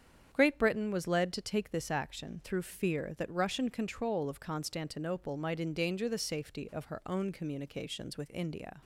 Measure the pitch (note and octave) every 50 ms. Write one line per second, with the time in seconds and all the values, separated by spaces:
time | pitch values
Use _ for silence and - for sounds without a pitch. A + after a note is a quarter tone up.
0 | _ - - - - - - - C#4 D4+ C#4+ - A3+ A3 - G#3+ G#3+ G#3 G3+ F3+
1 | E3 E3+ F3 F3 F3+ F3+ F3 - - - - G#3+ G3+ - - E3 - - D#3+ C#3+
2 | C#3 - - - - - - F3 - - G3 F#3 F3 - - - - F3+ D#3+ C#3+
3 | - - D#3 - F3 - E3+ F3 F#3 G3 - - C4 A#3 - - A3 G3 - -
4 | A#3 A#3 G#3+ F3 D3 C#3 C#3 - - - D#3 D3+ D3+ - - E3 D#3+ D3+ - D3+
5 | D#3 E3 F#3 F#3 - D3+ C#3 D3 D#3 D#3+ E3 D#3+ E3 E3 D#3 E3+ E3+ F3 F#3 F#3
6 | A3 A#3+ A3+ G3+ - - E3 D3+ D3+ - - D3 - - - D#3 - - - -
7 | _ - F3+ F#3+ G3 G3 F3 - E3+ D3+ C#3+ C#3 C#3+ C#3+ - C#3 - - - -
8 | - - - - D3 - - - F3 D#3+ D3 - - - - - -